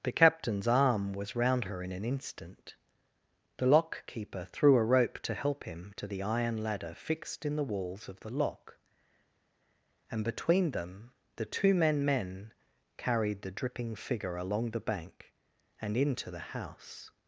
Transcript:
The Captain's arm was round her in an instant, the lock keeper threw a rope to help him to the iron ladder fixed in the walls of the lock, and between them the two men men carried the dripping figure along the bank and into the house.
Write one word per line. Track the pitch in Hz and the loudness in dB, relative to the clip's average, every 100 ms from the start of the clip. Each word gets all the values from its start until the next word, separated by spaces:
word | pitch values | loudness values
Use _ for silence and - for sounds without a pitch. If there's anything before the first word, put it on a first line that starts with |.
The | - | -4
Captain's | - 165 - - 101 104 | 6 6 6 -2 0 4
arm | 123 139 110 98 | 6 6 4 0
was | 98 101 | -4 -4
round | 120 123 127 | 0 2 2
her | 98 92 | -2 -4
in | 92 | -4
an | 92 | -4
instant, | 113 135 - - 85 98 - - _ _ _ _ _ _ _ - | -2 -4 -6 -12 -14 -14 -18 -20 _ _ _ _ _ _ _ 0
the | 127 | 6
lock | 123 - - - | 6 4 -12 -10
keeper | 117 104 95 87 | -8 -6 -8 -8
threw | - 147 | 4 6
a | 127 | 8
rope | 113 127 120 - | 6 4 4 -2
to | - | -6
help | 107 143 143 | -2 -2 -2
him | - 82 95 98 | -8 -10 -10 -10
to | 98 | -6
the | 95 | -4
iron | 98 117 117 113 | 0 0 0 0
ladder | 110 104 82 | -2 -2 -6
fixed | 85 - 160 - - | -10 -4 -4 -4 -6
in | 147 | -4
the | 151 139 | -2 -2
walls | 101 90 101 - | -2 -4 -6 -10
of | 95 | -12
the | 110 | -6
lock, | 131 131 - - - _ _ _ _ _ _ _ _ _ _ _ _ _ | -2 -2 -2 -20 -20 _ _ _ _ _ _ _ _ _ _ _ _ _
and | 110 | -2
between | 110 - - 180 175 | -2 -2 2 2 2
them | 101 87 95 117 _ _ | -2 -6 -10 -18 _ _
the | - | -8
two | 110 - 196 | -6 2 4
men | 185 160 151 | 4 4 2
men | 143 135 92 92 107 _ _ _ _ - | 2 0 -2 -6 -12 _ _ _ _ -6
carried | - 117 104 98 | 0 0 0 -2
the | 98 | -6
dripping | 95 127 - 117 110 | -4 -6 -4 -6 -6
figure | - 113 95 87 | -4 -2 -2 -4
along | 92 104 120 | -2 0 0
the | 110 - | -2 -4
bank | 95 82 _ - _ _ _ _ _ | -4 -6 _ -20 _ _ _ _ _
and | 104 107 | -2 0
into | 147 123 - | 0 0 -6
the | 87 - | -10 -8
house. | 123 85 80 - - - _ | -6 -8 -10 -18 -18 -18 _